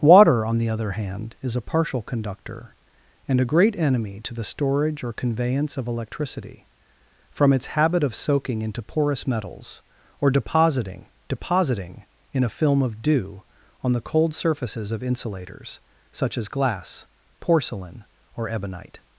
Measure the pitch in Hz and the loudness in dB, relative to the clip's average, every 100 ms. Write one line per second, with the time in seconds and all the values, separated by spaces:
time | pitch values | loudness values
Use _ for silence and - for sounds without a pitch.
0 | 147 185 196 120 110 117 113 110 110 98 | 10 10 10 6 2 0 0 0 -2 -2
1 | 98 95 110 - 131 120 - 160 160 123 | -4 -4 -8 -6 -4 -4 0 0 0 -4
2 | - 120 107 95 - 104 120 _ _ _ | -4 -6 -4 -8 -12 -12 -14 _ _ _
3 | _ _ - 131 120 156 214 - 151 123 | _ _ 0 2 4 4 2 2 0 0
4 | 107 98 - 117 110 - 139 139 156 151 | -2 -8 -10 -8 -8 -2 -2 0 -2 -4
5 | 123 - 123 113 123 135 147 - 117 120 | -8 -4 -4 -2 -2 -2 -2 -4 -4 -6
6 | 113 - 147 - 98 - _ _ _ _ | -6 -6 -6 -6 -10 -18 _ _ _ _
7 | _ _ _ - 143 135 - 151 160 170 | _ _ _ 2 4 4 0 0 2 2
8 | 143 - - 143 - 110 110 110 - 156 | 0 -2 0 0 0 -4 -4 -6 -4 0
9 | 147 143 - 113 98 58 - - _ _ | 0 0 -2 -2 -4 -12 -14 -18 _ _
10 | _ _ 143 131 - 160 165 135 95 87 | _ _ 2 2 0 2 2 2 -4 -8
11 | - _ _ 127 - 180 151 104 87 95 | -14 _ _ -8 0 0 2 -2 -4 -12
12 | - _ _ 131 120 - 151 139 131 107 | -20 _ _ 0 0 2 2 4 2 0
13 | 139 147 90 92 _ _ _ _ 127 123 | 0 2 0 -12 _ _ _ _ 0 0
14 | - 156 165 151 165 156 120 120 101 107 | 0 0 2 0 -2 0 -4 -6 -4 -4
15 | 123 123 113 95 90 - - - _ _ | -2 -2 -4 -8 -12 -14 -16 -18 _ _
16 | _ - 131 - 107 135 131 95 - - | _ -2 -2 -2 -4 0 0 0 -8 -12
17 | - _ _ _ - 165 - 101 90 107 | -14 _ _ _ 2 2 2 -6 -8 -14
18 | - _ _ - 113 110 95 90 82 - | -18 _ _ -6 -4 -4 -4 -8 -12 -20
19 | _ | _